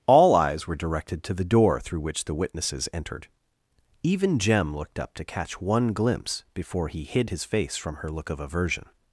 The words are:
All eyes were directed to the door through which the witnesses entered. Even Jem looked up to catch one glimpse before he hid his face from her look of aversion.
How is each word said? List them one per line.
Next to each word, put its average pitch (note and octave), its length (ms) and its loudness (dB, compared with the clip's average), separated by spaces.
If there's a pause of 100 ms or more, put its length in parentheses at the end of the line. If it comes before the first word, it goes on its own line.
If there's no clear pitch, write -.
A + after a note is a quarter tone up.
All D3+ 280 10
eyes D#2 320 2
were E2+ 80 -4
directed D#2+ 480 -4
to - 100 -4
the F2+ 120 -2
door F#2 340 6
through E2 220 -6
which D2+ 240 -6
the D#2 80 -6
witnesses D2+ 600 -6
entered. - 340 -10 (760)
Even F#3+ 360 2
Jem F#2+ 360 2
looked D2 240 -10
up - 160 -8
to E2 80 -10
catch - 380 -8
one A2 320 2
glimpse G#2+ 500 -2 (100)
before F2 340 -4
he D#2 160 -8
hid A#2+ 260 -2
his F#2 160 -6
face G2+ 320 -4
from - 220 -8
her D#2+ 120 -8
look D#2 200 -8
of D2 100 -6
aversion. D#2 460 -2 (280)